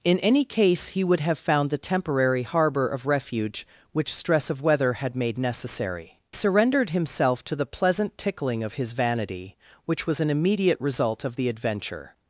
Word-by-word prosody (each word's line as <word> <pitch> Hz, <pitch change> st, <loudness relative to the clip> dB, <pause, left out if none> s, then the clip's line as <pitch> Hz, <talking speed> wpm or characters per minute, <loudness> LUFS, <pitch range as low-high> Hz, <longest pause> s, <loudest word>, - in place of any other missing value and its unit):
In 175 Hz, +1 st, +5 dB
any 250 Hz, +10 st, +5 dB
case 200 Hz, -, +2 dB
he 190 Hz, 0 st, -1 dB
would 180 Hz, -1 st, +3 dB
have 160 Hz, +1 st, 0 dB
found 145 Hz, 0 st, +2 dB
the 150 Hz, -, -1 dB
temporary 135 Hz, -8 st, +1 dB
harbour 140 Hz, -1 st, +2 dB
of 135 Hz, -2 st, -6 dB
refuge 120 Hz, -7 st, -2 dB, 0.2 s
which 155 Hz, -2 st, -1 dB
stress 160 Hz, -4 st, +1 dB
of -, -, -3 dB
weather 140 Hz, -4 st, +3 dB
had 130 Hz, 0 st, -5 dB
made 120 Hz, -2 st, -2 dB
necessary. 115 Hz, -9 st, -5 dB
Surrendered 220 Hz, +5 st, +3 dB
himself 140 Hz, -7 st, 0 dB
to 155 Hz, -, -4 dB
the 145 Hz, -1 st, -1 dB
pleasant 190 Hz, +2 st, 0 dB
tickling 135 Hz, -, -3 dB
of 110 Hz, -, -6 dB
his 125 Hz, -5 st, -5 dB
vanity 105 Hz, -7 st, -2 dB, 0.3 s
which 165 Hz, -1 st, -2 dB
was 160 Hz, -2 st, -1 dB
an 155 Hz, -1 st, +1 dB
immediate 180 Hz, +4 st, +2 dB
result 125 Hz, -4 st, -1 dB
of 125 Hz, -3 st, -5 dB
the 125 Hz, -2 st, 0 dB
adventure. 110 Hz, -3 st, -6 dB
145 Hz, 175 wpm, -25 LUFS, 125-175 Hz, 0.3 s, In